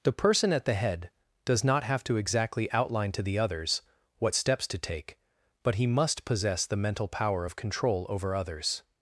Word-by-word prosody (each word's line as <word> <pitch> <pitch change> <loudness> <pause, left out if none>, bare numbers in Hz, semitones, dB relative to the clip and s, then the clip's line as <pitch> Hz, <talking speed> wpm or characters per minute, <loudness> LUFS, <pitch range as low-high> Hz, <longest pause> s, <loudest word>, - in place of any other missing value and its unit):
The - - +4
person 210 0 +4
at 145 -6 +1
the 125 - +3
head 90 -4 -2 0.3
does 125 -4 +3
not 135 +2 +4
have 135 -1 -1
to 120 - +1
exactly 115 +2 0
outline 110 -5 +1
to 105 - -4
the 100 +1 -2
others 80 -8 0 0.3
what - - +1
steps - - +3
to - - -4
take, - - -7 0.4
but - - +1
he 125 +4 +2
must 145 +6 +2
possess 100 -7 +1
the 105 - -3
mental 105 0 -2
power 100 -3 -1
of 90 0 -7
control 95 -3 -1
over 95 -1 -3
others. 85 -5 -2
105 Hz, 195 wpm, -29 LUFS, 95-125 Hz, 0.4 s, The